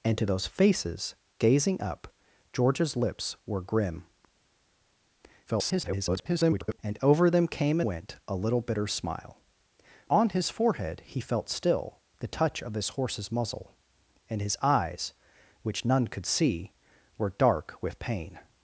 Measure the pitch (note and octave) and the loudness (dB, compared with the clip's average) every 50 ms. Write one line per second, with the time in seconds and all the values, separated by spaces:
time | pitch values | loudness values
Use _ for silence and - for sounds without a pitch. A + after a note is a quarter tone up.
0 | - A2+ G#2+ - A2+ G2 F#2+ F#2+ - - - - F#3+ G#3 F#3+ - - E2+ E2+ - | 2 2 2 2 2 2 2 0 -2 -6 2 4 4 6 6 2 -2 -6 -6 -6
1 | - - - _ _ _ _ _ - A2+ C3 C#3+ C#3+ G3 F#3 - - F#2+ D#2+ - | -8 -10 -12 _ _ _ _ _ 6 6 6 6 4 2 0 0 -2 -4 -6 -6
2 | - - _ _ _ _ _ _ _ _ - - B2 B2+ C3+ - F3 D3 - B2 | -10 -20 _ _ _ _ _ _ _ _ 0 2 2 2 4 2 0 0 0 0
3 | A#2 G2 - - - - - _ _ - G#2 F#2+ F2+ - A2 A2 G#2 F2+ D#2+ D#2+ | -2 -2 -2 -4 -10 -10 -10 _ _ -4 -4 -4 -2 0 0 2 2 0 -4 -8
4 | F2 _ _ _ _ _ _ _ _ _ _ _ _ _ _ _ _ _ _ _ | -12 _ _ _ _ _ _ _ _ _ _ _ _ _ _ _ _ _ _ _
5 | _ _ _ _ - - _ _ _ - A#2 - - - F#3 F#3 - - F#2+ G2 | _ _ _ _ -20 -20 _ _ _ -2 -2 0 0 0 -2 -2 -2 -2 -4 -2
6 | G2+ - F#2 - _ - F3 - E3 E3 D#3 B2+ - - - _ - G#2 G#2 - | 0 -2 -2 -2 _ -4 0 2 4 2 2 2 -2 -6 -6 _ -6 -8 -6 2
7 | - C#3 D3 D#3 F3 F3 E3+ F3 E3+ E3 - - D3 C#3+ D#3 E3+ E3+ A2 F2 E2 | 4 4 4 6 4 4 4 4 2 0 0 0 0 2 2 2 0 0 -2 -4
8 | - - - - _ - G2 F2+ F#2+ A2+ A#2+ B2 A#2 - G#2+ G#2 G#2 G#2 - - | -8 -12 -18 -18 _ -6 -4 -2 0 0 0 0 0 -2 -2 -2 -2 -4 -4 -4
9 | - E2 E2 - - - - _ _ _ _ _ _ _ _ _ _ - - - | -4 -6 -6 -6 -10 -16 -20 _ _ _ _ _ _ _ _ _ _ -20 -20 -20
10 | _ _ D3+ F#3 A#3 G#3+ - F#3 E3+ - - - A3+ A#3+ F#3 - G2 D#2+ E2 - | _ _ 2 4 4 2 0 0 -2 -2 -2 0 0 0 2 0 -4 -6 -6 -8
11 | - - - B2 - - B2 G#2+ - - - - - F3 D3+ E2 - - - _ | -12 -8 -8 -8 -4 -2 -2 -2 -2 -4 -10 -2 0 2 2 2 -2 -8 -12 _
12 | _ _ _ _ - G#2+ - - D#3+ D#3 - - - A#2 G#2+ A2 G2 - - - | _ _ _ _ -10 -10 -2 0 0 0 0 -6 -10 -6 -6 -4 -6 -4 -4 -4
13 | C3 A#2+ - - G2+ - A#2 A#2+ A#2+ G#2+ - - - - _ _ _ _ _ _ | -4 -4 -4 -8 -6 -4 -2 -2 -2 -4 -6 -10 -12 -16 _ _ _ _ _ _
14 | _ _ _ _ _ _ A2+ G#2 G2+ G#2 - - - C#3 D3 A#2+ F2 D#2 E2 - | _ _ _ _ _ _ -6 -4 -4 -4 -4 0 2 4 4 4 2 -2 -6 -8
15 | - - _ _ _ _ _ - - _ _ _ _ A2+ G2+ - - A2+ C3 C3+ | -10 -12 _ _ _ _ _ -20 -20 _ _ _ _ -4 -4 -2 2 2 4 4
16 | A#2+ G2+ - - E2+ - - - E3 C3+ F#2 E2 F2 - _ _ _ _ _ _ | 2 0 -4 -8 -6 -4 0 2 2 2 2 -2 -6 -10 _ _ _ _ _ _
17 | _ _ _ - A2 G2 - - C3+ B2 F#2+ D#2 - - - - - E2+ - _ | _ _ _ -4 -4 -4 2 4 4 4 4 4 -2 -8 -10 -6 -6 -6 -6 _
18 | - - A2+ F2+ D#2+ E2+ E2+ - - _ _ _ | -6 -4 -4 -4 -6 -10 -14 -18 -20 _ _ _